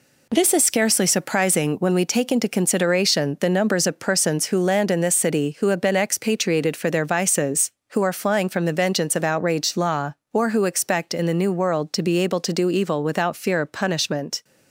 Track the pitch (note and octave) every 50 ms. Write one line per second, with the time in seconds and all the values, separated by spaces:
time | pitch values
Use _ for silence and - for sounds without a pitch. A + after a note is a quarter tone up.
0 | _ _ _ _ _ _ A3+ D4+ F#4 - - D#4+ - - - A3+ A3 A3+ - -
1 | G3 F3 - F#3 - - - G3 F#3+ F#3+ F3+ F3 D3+ D3+ D3+ - F#3 F#3 F#3 F3+
2 | F3+ - - A#3 B3+ B3+ C4+ A#3+ - G#3 - G3+ F3+ - - F3+ F3+ F3 F3+ F3+
3 | G3+ - - D#3+ D3 C#3+ C#3+ - - F3+ F#3 F#3+ G#3+ G#3+ G3+ F3+ - F3+ D#3+ _
4 | - - F#3+ - - F3 D3+ D#3 - - G#3 F#3 F3+ F#3 F#3+ G3+ G#3 F#3+ F3+ E3+
5 | E3+ F3 - - - E3+ D#3+ D3+ C#3+ D3 D3+ - A3 G3+ G3 F3+ - G3 G3 F#3
6 | G3+ G#3 - - - A3 A3 G#3+ - F#3 E3 D#3 D3+ D#3+ D3+ - - E3+ D#3+ D#3+
7 | D#3 D3+ F3 E3+ F#3+ F#3+ - - D3 C#3 C#3 - - - _ _ _ _ - G#3+
8 | G3 F#3 F3+ - - G3+ G#3 G#3+ F#3 F#3 - F#3 E3+ E3+ D#3 E3+ F3+ F#3 F#3+ -
9 | E3 D#3 - E3+ E3 D#3 D#3+ D#3+ D#3+ F3 E3 D#3 D3 - - F3 F3 F3 D#3+ D3
10 | C#3+ D3 D3 _ _ _ - G#3+ A#3 A3+ G#3+ A3+ G3 F#3 F3 - - - F#3+ E3+
11 | E3+ _ - E3+ E3+ E3+ E3 E3+ F#3 G3+ F#3 E3+ F#3 F#3 E3 D#3 D3+ D3+ - -
12 | E3 F3 E3+ F3 F#3 F#3 F#3 F3 - - F3 F3 F3+ F3+ F3 F#3+ G3 F3 D#3+ D3
13 | D3 D#3 D#3 F#3 E3+ F3 - - - F#3+ F#3 E3 D3+ - - - G3+ F#3+ E3+ D#3
14 | - - D#3+ C#3+ C#3 - - - _ _ _ _ _ _